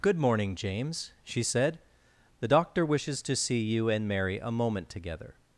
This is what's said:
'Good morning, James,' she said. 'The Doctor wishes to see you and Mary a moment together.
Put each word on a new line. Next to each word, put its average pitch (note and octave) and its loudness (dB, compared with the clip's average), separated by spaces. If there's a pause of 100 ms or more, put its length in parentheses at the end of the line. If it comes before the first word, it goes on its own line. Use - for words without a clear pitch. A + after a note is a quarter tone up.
'Good G3 2
morning, G#2+ 2
James,' A#2 -6 (120)
she - -4
said. C#3+ 0 (640)
'The A#2 -4
Doctor E3 4
wishes D3 0
to C3+ -2
see B2 0
you A2+ 0
and G#2+ 0
Mary F#2+ 0
a A2+ -6
moment A#2 -2
together. E2+ -10 (240)